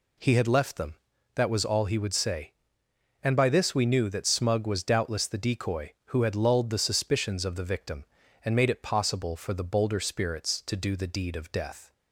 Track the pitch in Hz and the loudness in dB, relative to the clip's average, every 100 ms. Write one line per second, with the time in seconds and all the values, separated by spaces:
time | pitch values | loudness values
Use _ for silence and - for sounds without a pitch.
0 | _ _ - 120 113 131 135 - 78 - | _ _ 2 4 4 2 2 -6 -8 -10
1 | _ _ _ - 113 110 110 107 101 110 | _ _ _ -2 0 0 2 0 2 0
2 | 101 - 113 82 76 _ _ _ _ _ | 0 -2 -2 -4 -8 _ _ _ _ _
3 | _ _ 139 131 131 160 180 139 120 127 | _ _ 0 4 4 4 2 2 2 2
4 | 107 95 - - 117 113 107 98 - 113 | 2 -2 -2 0 2 0 0 -4 2 2
5 | - 104 - 107 120 117 - 82 76 _ | 2 -4 -4 -2 -2 -2 -4 -4 -6 _
6 | _ 127 113 104 113 123 117 110 - 110 | _ 0 2 2 4 4 2 -2 0 -2
7 | - 139 - 95 95 90 90 95 - 73 | 0 -2 0 -2 -4 -4 -4 -4 -4 -12
8 | - _ _ _ 113 113 123 - - 107 | -12 _ _ _ 0 4 4 2 0 0
9 | 101 98 90 82 - 92 87 104 107 104 | 0 -2 -4 -6 -4 -4 0 2 2 0
10 | - - 90 80 - - - 101 98 98 | -2 -2 -4 -4 -6 -6 -4 -4 -2 -4
11 | 95 98 90 82 80 95 76 - - _ | -4 -4 -4 -6 -6 -6 -6 -12 -20 _
12 | _ | _